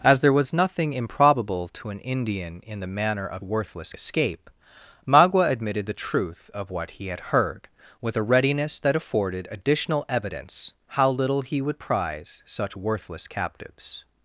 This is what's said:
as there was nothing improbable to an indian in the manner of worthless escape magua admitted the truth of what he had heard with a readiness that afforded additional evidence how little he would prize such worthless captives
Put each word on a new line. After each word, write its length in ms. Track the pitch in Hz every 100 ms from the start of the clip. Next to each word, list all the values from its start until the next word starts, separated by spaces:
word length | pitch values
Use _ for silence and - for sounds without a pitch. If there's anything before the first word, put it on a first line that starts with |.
as 180 | 131 135
there 120 | 143
was 180 | 139 139
nothing 420 | 160 185 - 156
improbable 720 | 127 117 - 143 135 101 90 87
to 180 | - 110
an 80 | 101
indian 600 | 127 131 113 98 85 87
in 180 | - 104
the 100 | 92
manner 380 | 98 107 104 98
of 160 | 95
worthless 520 | 95 110 107 85 80
escape 600 | - - 160 120 - - _ _ - - _ -
magua 420 | 143 180 185 170
admitted 380 | 123 107 104 101
the 80 |
truth 560 | 104 - - 90 82 -
of 160 | - 95
what 320 | 90 82 -
he 60 | 98
had 260 | 87 -
heard 360 | 139 92 - - _ - _
with 120 | 117
a 80 | 113
readiness 560 | 107 127 135 143 151 -
that 160 | 147
afforded 520 | 156 - 110 98 92 92
additional 560 | 104 135 151 - 151 -
evidence 680 | 127 98 76 76 - - _ _
how 200 | - 135
little 320 | 131 131 139
he 180 | 131 143
would 200 | 139 147
prize 640 | - 113 82 76 78 -
such 320 | - - 101 98
worthless 520 | 101 110 - 82 -
captives 760 | - 90 _ - _ - - _ _